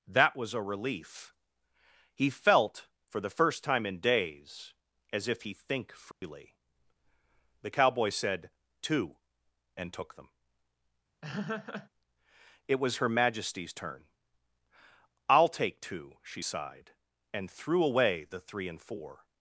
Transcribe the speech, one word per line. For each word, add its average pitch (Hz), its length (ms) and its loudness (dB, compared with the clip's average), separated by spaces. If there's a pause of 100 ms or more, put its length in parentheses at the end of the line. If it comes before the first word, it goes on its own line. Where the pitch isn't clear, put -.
That 123 280 6
was 113 180 -4
a 117 80 -2
relief. 101 720 -6 (800)
He 139 160 0
felt, 131 580 4 (220)
for 107 120 -4
the 98 80 -4
first 160 340 0
time 127 220 0
in 95 140 -6
days, 85 760 0 (400)
as 104 140 -4
if 120 160 -4
he 104 120 -8
think - 380 -8
freely. - 640 -16 (1040)
The 107 80 -8
cowboy 120 420 4
said: 95 400 -4 (300)
"Two," 110 360 -2 (600)
and 87 160 -8
took - 220 -10
them. 71 160 -20 (2500)
It 135 80 4
was 127 200 -2
Her 123 120 0
Majesty's 110 640 0
turn. 71 340 -10 (1200)
"I'll 160 200 8
take 120 320 -4
two," 71 420 -10
she - 200 -12
sighed, 69 520 -8 (400)
and 98 180 -6
threw 170 340 0
away 113 400 4
the 90 160 -10
three 95 280 -8
and 80 120 -10
four. 73 460 -12 (140)